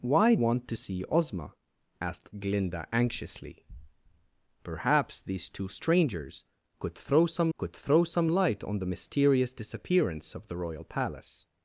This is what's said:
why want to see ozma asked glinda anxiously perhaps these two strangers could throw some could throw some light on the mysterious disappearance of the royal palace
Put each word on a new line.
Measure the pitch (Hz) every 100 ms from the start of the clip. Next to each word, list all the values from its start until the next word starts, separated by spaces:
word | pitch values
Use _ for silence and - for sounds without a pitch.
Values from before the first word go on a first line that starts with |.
why | 123 151 226
want | 208 117 120 -
to |
see | 113 - 92 92
ozma | 160 156 92 78 _ _ _ _ _
asked | 90 85 - 104
glinda | 98 101 95 85 -
anxiously | 117 120 - 80 - 71 - _ - - _ _ _ _ _ _ _
perhaps | - 82 120 147 - -
these | - 95 -
two | - 95
strangers | - - 175 147 90 67 - - _ _ _
could | 87
throw | - - 143
some | 170 - 165 -
could | -
throw | - - 156
some | 170 - 165
light | 175 175 104
on | - 104
the | 92
mysterious | 90 - 143 143 131 127
disappearance | - 110 - - 180 113 78 - -
of | -
the | 87
royal | 85 78
palace | 80 - 120 71 - - - _